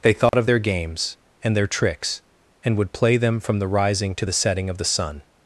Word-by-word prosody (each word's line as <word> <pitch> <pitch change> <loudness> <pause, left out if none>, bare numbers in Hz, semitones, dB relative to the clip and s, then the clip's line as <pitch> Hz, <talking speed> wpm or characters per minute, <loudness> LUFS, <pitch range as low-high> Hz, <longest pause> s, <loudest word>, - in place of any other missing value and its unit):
They 110 - +6
thought 120 +2 +3
of 120 - +3
their 120 -1 +4
games 85 -6 -2 0.3
and 110 -1 +1
their 100 -1 +2
tricks, - - -1 0.4
and 115 -3 +1
would 105 -3 -1
play 120 0 +4
them 115 -1 +1
from 105 -1 -2
the 95 - -2
rising 100 -1 0
to 110 - -3
the 95 - -3
setting 95 +2 +1
of 90 - -6
the - - -6
sun. 75 0 0
100 Hz, 230 wpm, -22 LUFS, 95-115 Hz, 0.4 s, They